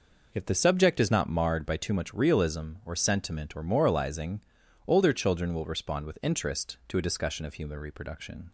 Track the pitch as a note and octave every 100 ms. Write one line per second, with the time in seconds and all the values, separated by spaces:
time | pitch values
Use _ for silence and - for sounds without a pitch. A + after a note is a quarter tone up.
0 | _ _ _ G#2 - F#2+ E3+ F#3 F3+ -
1 | G#2 G#2+ - E2+ E2 E2 D2+ D#2+ - G2
2 | E2+ - D3 C3+ E2 D#2+ D#2 E2+ E2 E2
3 | - G2+ - D#2 D2+ D#2+ E2 A#2+ D#3 D#2
4 | C#2 D2+ D#2+ G#2 _ _ _ _ - F#3
5 | F#3 - G2 F2 F2 E2 D#2 D#2+ - D2
6 | D2+ - C#3+ C3+ D2 C2 - - - F#2+
7 | E2+ - D2+ - D2+ - D2+ D2 D2+ -
8 | - E2 - E2 F2